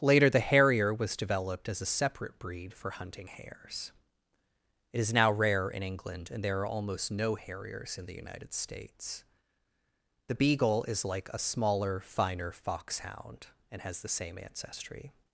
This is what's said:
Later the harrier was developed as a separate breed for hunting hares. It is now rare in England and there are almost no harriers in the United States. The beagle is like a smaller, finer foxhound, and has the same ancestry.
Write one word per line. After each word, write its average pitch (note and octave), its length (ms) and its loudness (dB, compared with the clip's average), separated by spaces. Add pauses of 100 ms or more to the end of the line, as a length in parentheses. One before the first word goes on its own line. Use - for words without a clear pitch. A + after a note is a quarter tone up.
Later C#3 280 10
the B2+ 80 6
harrier B2 520 6
was A2 240 -2
developed F#2+ 540 -2
as G2+ 100 -4
a G2 60 -6
separate - 540 -2
breed F2+ 340 -10
for - 160 -8
hunting F#2 380 -10
hares. - 640 -12 (1000)
It A#2+ 80 -2
is A2 140 2
now A2+ 180 8
rare G#2 400 4
in F#2+ 140 -6
England F#2 480 -8
and A2 100 -4
there G2 200 0
are G2+ 40 0
almost G#2 460 -4
no G#2+ 240 0
harriers G#2 640 -10
in F#2 80 -12
the F2 100 -12
United - 380 -12
States. - 720 -10 (1040)
The A#2+ 80 -2
beagle C3+ 500 4
is A2 180 -4
like F#2+ 260 -4
a A2 80 -8
smaller, G2+ 600 0
finer F2+ 520 -2
foxhound, - 960 -8 (220)
and G2 120 -10
has F2+ 200 -8
the - 60 -10
same F2 300 -6
ancestry. - 760 -12 (220)